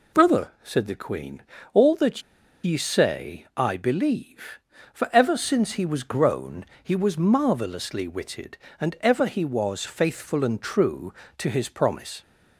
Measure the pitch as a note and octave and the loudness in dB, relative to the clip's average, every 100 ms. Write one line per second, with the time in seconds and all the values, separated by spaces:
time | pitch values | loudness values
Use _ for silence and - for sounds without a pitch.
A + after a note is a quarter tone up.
0 | _ - F4 C#4+ E2+ _ - C3 G#2+ - | _ 4 6 4 -2 _ -2 -2 -2 -8
1 | - F2+ C#2 C#2 _ - - G3+ C#4 E4 | -6 -8 -8 -14 _ -20 2 6 6 4
2 | C4+ - - _ _ _ F3+ D#3 - - | 0 -2 -18 _ _ _ -4 -2 0 2
3 | A#2+ C2+ C#2+ E2+ _ - B2 F#2 A#2 D3+ | 2 2 -10 -14 _ -4 -2 0 -2 0
4 | D4+ A3+ - - - - _ - - - | 0 -2 -6 -20 -20 -20 _ -20 -20 -8
5 | B3 A#3 B3+ D4+ - C4 G#3 - F3 D3 | 2 4 4 0 0 0 0 -2 -2 -4
6 | B2+ B2+ D3 C2+ C2 F2 - - - F#3+ | -4 2 2 2 -8 -12 -16 -18 -4 0
7 | G3+ D#3 F3+ C4 D4 C#3 G2 F2 - G2+ | 0 2 2 4 2 0 -4 -6 -8 -6
8 | F2+ F2+ - - - - - - D#3+ - | -6 -6 -8 -12 -14 -18 -20 -6 -6 0
9 | A3+ B3 B3 - D#3 A#2+ G2+ G2 - - | 0 2 0 -2 -2 0 -2 -2 -10 -2
10 | E3 - - D3+ C3 A2 - - C3 C2+ | -2 -2 -6 -2 0 -2 -2 2 2 0
11 | F2 - - - D#3 B2+ A2+ - C3 E2 | -12 -16 -20 -6 -4 -2 -6 0 0 0
12 | - - _ _ _ | -12 -16 _ _ _